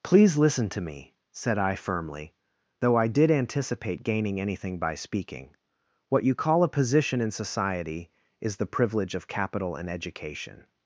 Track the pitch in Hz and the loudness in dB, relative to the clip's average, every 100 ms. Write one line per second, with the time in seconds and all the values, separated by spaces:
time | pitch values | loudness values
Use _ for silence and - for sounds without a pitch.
0 | - 190 214 147 151 131 107 104 85 71 | 6 8 8 6 4 4 -2 -2 -6 -10
1 | - _ _ - 127 104 95 95 - 90 | -16 _ _ -6 -2 0 0 -2 -4 -4
2 | 80 73 76 _ _ _ _ _ 123 117 | -4 -10 -12 _ _ _ _ _ 2 4
3 | 113 123 156 151 123 143 127 117 110 90 | 2 4 4 4 0 -4 -4 -6 -4 -4
4 | - 110 107 98 101 92 95 90 82 80 | -2 -2 -2 -2 -4 -4 -6 -4 -4 -6
5 | - 104 90 65 69 _ _ _ _ _ | -6 -6 -6 -14 -16 _ _ _ _ _
6 | _ 135 131 127 160 165 175 143 123 143 | _ 2 2 0 2 2 2 2 2 2
7 | 143 127 113 - 104 - 98 92 80 80 | 2 -2 -2 -4 -6 -2 -2 -2 -4 -8
8 | 87 _ _ _ 113 101 101 - 117 107 | -10 _ _ _ -8 -4 -4 0 0 2
9 | 95 92 - - 98 104 92 76 90 87 | -2 -6 -6 -4 -4 -4 -4 -6 -6 -6
10 | 90 - 78 76 - 50 - _ | -8 -10 -10 -10 -14 -16 -20 _